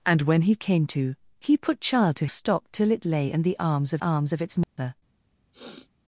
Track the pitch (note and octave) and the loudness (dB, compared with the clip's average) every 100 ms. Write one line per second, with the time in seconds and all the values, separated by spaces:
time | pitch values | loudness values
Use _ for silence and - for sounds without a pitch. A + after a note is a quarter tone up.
0 | - E3 D3 E3 F3 A3 - F3 D3+ C#3+ | 2 2 4 4 4 0 2 0 2 -2
1 | C3 C#3 - _ - D4 - D4+ - B3+ | -4 -6 -16 _ 0 2 2 -2 0 2
2 | F#3+ C#3+ D3 - - F3+ _ - G#3+ A3 | 2 0 -2 -2 0 -2 _ -2 0 0
3 | F3 D#3 C#3 D#3 E3+ F3+ E3 D3 C#3+ D#3 | -2 -2 0 0 -2 -2 -2 0 -2 -2
4 | E3+ D3+ D3 D#3 E3+ - E3 - B2+ - | -2 0 -2 -4 -4 -2 -4 -4 -10 -10
5 | _ _ _ _ _ - - - - _ | _ _ _ _ _ -20 -18 -18 -20 _
6 | _ | _